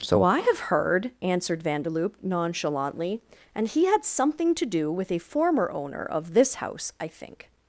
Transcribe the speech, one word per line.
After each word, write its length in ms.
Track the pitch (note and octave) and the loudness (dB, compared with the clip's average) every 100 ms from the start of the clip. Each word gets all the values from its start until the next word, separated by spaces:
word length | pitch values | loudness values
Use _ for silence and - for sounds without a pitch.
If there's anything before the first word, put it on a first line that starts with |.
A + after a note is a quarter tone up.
'So 200 | - G#3+ | 4 4
I 160 | F3+ C4+ | 6 4
have 220 | B4 F#4+ | 2 0
heard,' 520 | - D#3 D#3+ F#3 B3 _ | 0 0 2 0 0 _
answered 400 | F#3 F3+ - E3 | -2 -2 -2 -4
Vandeloup, 520 | D#3+ D3 D#3 D#3+ F3 - | -2 -2 -2 -2 -4 -4
nonchalantly, 960 | F#3+ F3+ E3+ F3 D#3 C#3+ C#3 - F3 A3 _ - _ | -4 -2 -2 -2 -2 -2 -4 -4 -4 -6 _ -20 _
'and 140 | - A3 | -4 -2
he 180 | D#4 F#4 | 2 2
had 200 | G#4 - | 2 0
something 500 | - C#4 D4+ E4+ E4 | 0 0 2 0 0
to 100 | C#4 | 0
do 260 | E3+ D3+ | 0 0
with 200 | F3 F#3+ | -2 -2
a 60 | E3+ | -4
former 520 | - D4 E4+ D4 F3 | -2 0 2 2 0
owner 320 | E3 C#3+ C#3 | -4 -8 -8
of 300 | - D#3 E3 | -4 -6 2
this 220 | F3+ C4+ - | 4 4 0
house, 380 | G#2+ - - _ | -8 -8 -12 _
I 80 | - | -10
think. 420 | - - - - _ | -10 -20 -18 -20 _